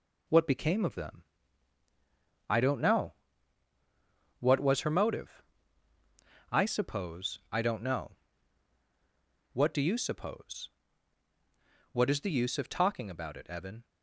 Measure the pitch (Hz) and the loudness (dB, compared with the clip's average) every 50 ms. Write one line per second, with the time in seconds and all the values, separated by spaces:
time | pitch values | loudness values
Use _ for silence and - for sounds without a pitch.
0 | _ _ _ _ _ _ 156 165 160 - - - - 151 - 220 208 - - 90 | _ _ _ _ _ _ 4 6 6 6 -2 0 2 -2 0 0 0 -2 -2 -4
1 | 78 76 - - - _ _ _ _ _ _ _ _ _ _ _ _ _ _ _ | -8 -8 -10 -16 -20 _ _ _ _ _ _ _ _ _ _ _ _ _ _ _
2 | _ _ _ _ _ _ _ _ _ - 104 117 120 135 143 113 135 185 226 202 | _ _ _ _ _ _ _ _ _ 0 2 2 4 2 0 2 2 2 2 2
3 | 104 85 - _ _ _ _ _ _ _ _ _ _ _ _ _ _ _ _ _ | 0 -4 -10 _ _ _ _ _ _ _ _ _ _ _ _ _ _ _ _ _
4 | _ _ _ _ _ _ _ _ 120 127 131 135 143 139 139 - - 151 151 175 | _ _ _ _ _ _ _ _ 4 4 4 4 4 2 2 2 0 0 0 2
5 | 208 226 151 - - - - - _ _ _ _ _ _ _ _ _ _ _ _ | 2 0 -2 -4 -8 -12 -20 -20 _ _ _ _ _ _ _ _ _ _ _ _
6 | _ _ _ _ _ _ - - _ _ 123 131 196 220 - - 196 - - 104 | _ _ _ _ _ _ -20 -20 _ _ 0 2 2 2 0 -4 -4 -4 -4 -6
7 | 90 85 82 87 95 - - - _ _ - 113 113 117 113 95 110 127 131 107 | -6 -6 -8 -8 -10 -10 -10 -12 _ _ -4 0 0 0 -2 -2 -2 -2 -2 -4
8 | 78 - - _ _ _ _ _ _ _ _ _ _ _ _ _ _ _ _ _ | -4 -10 -18 _ _ _ _ _ _ _ _ _ _ _ _ _ _ _ _ _
9 | _ _ _ _ _ _ _ _ _ _ _ 120 143 165 - 143 135 160 220 247 | _ _ _ _ _ _ _ _ _ _ _ 0 0 2 2 0 0 0 -2 -2
10 | - - - - - 80 - - - _ - - - - _ _ _ _ _ _ | -4 -6 -6 -6 -8 -10 -10 -12 -16 _ -14 -14 -14 -16 _ _ _ _ _ _
11 | _ _ _ _ _ _ _ _ _ _ _ _ _ _ _ _ _ _ - 120 | _ _ _ _ _ _ _ _ _ _ _ _ _ _ _ _ _ _ 2 2
12 | 123 127 143 143 - 202 160 127 123 123 - - 123 - - - 175 196 - - | 2 4 2 0 0 0 0 0 0 0 -2 -4 -6 -6 0 2 2 2 2 -2
13 | 117 101 87 82 82 78 - 67 - - 87 85 85 95 104 117 - _ _ _ | -8 -8 -8 -6 -8 -8 -8 -10 -10 -8 -8 -8 -8 -8 -12 -12 -16 _ _ _